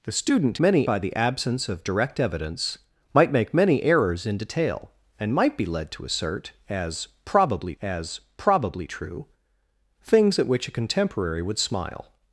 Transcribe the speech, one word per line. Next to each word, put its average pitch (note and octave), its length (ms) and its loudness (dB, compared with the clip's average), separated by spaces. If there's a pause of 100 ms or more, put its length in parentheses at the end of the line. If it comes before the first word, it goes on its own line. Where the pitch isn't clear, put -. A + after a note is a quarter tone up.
The - 80 -8
student E3+ 480 2
many D#3+ 300 4
by G#2 160 0
the F#2 160 -4
absence B2 520 -2
of F#2 140 -6
direct G#2 380 0
evidence E2 580 -4 (360)
might D3+ 180 6
make A#2 200 2
many E3+ 300 4
errors A2 460 2
in G#2 100 -2
detail A2+ 540 -4 (260)
and A2 160 -2
might B3+ 240 2
be G#2 80 -2
led D#2+ 260 -4
to - 120 -12
assert, - 480 -6 (180)
as F2 380 -6 (160)
probably G2+ 580 2
as F2 380 -8 (160)
probably D3 500 0
true, - 400 -12 (760)
things G#3 340 4
at D3+ 80 2
which B2 220 -2
a - 40 -12
contemporary G#2+ 720 -2
would G2+ 160 -4
smile. - 560 -6 (180)